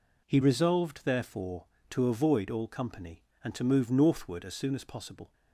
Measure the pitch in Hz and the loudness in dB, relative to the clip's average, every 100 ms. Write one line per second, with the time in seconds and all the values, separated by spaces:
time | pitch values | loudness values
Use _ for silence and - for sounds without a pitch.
0 | _ _ _ 139 135 120 170 175 170 - | _ _ _ 4 4 4 2 2 -2 -4
1 | - 127 110 104 92 87 _ _ _ - | -2 -2 -4 -8 -8 -10 _ _ _ 0
2 | 123 110 156 131 95 117 110 - 120 - | 0 2 4 2 0 -6 -6 -6 -8 -8
3 | 87 82 _ _ 117 - 123 135 117 131 | -14 -16 _ _ -10 -2 2 2 4 4
4 | 156 - - 87 98 - 135 131 - 120 | 4 4 -6 -10 -10 -6 -6 -6 -8 -12
5 | - 92 92 _ _ | -12 -16 -18 _ _